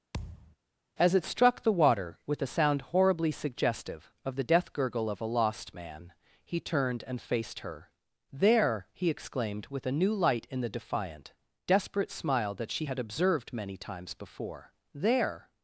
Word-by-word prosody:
As 175 Hz, +1 st, +6 dB
it 190 Hz, -4 st, +5 dB
struck 245 Hz, 0 st, +4 dB
the 225 Hz, -, +4 dB
water 120 Hz, -, +3 dB
with 145 Hz, 0 st, -3 dB
a 135 Hz, -, 0 dB
sound 145 Hz, -1 st, +2 dB
horribly 180 Hz, -3 st, +3 dB
suggestive 120 Hz, -, -3 dB
of 135 Hz, -1 st, -4 dB
the 135 Hz, -, -1 dB
death 170 Hz, +7 st, +3 dB
gurgle 120 Hz, -6 st, -1 dB
of 100 Hz, -, -7 dB
a 110 Hz, -, -2 dB
lost 110 Hz, -2 st, 0 dB
man, 85 Hz, 0 st, -13 dB, 0.3 s
he 170 Hz, -, -3 dB
turned 130 Hz, -8 st, -1 dB
and 125 Hz, -2 st, -6 dB
faced 115 Hz, -2 st, -3 dB
her. -, -, -11 dB, 0.4 s
"There," 145 Hz, -, +4 dB
he 175 Hz, -2 st, +1 dB
exclaimed 105 Hz, -8 st, -5 dB
with 135 Hz, -2 st, -7 dB
a 130 Hz, -, 0 dB
new 190 Hz, +9 st, +2 dB
light 160 Hz, -, +2 dB
in 130 Hz, -1 st, -3 dB
the 120 Hz, -, -2 dB
defiant, 100 Hz, -, -6 dB, 0.3 s
desperate 195 Hz, +1 st, +2 dB
smile 120 Hz, -9 st, -1 dB
that 115 Hz, +3 st, -6 dB
she 155 Hz, -, -2 dB
had 135 Hz, -4 st, -3 dB
observed 150 Hz, -, 0 dB
many 100 Hz, -5 st, -6 dB
times 90 Hz, -1 st, -9 dB
before, -, -, -10 dB, 0.2 s
"there. 225 Hz, -, 0 dB
130 Hz, 165 wpm, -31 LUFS, 110-170 Hz, 0.4 s, As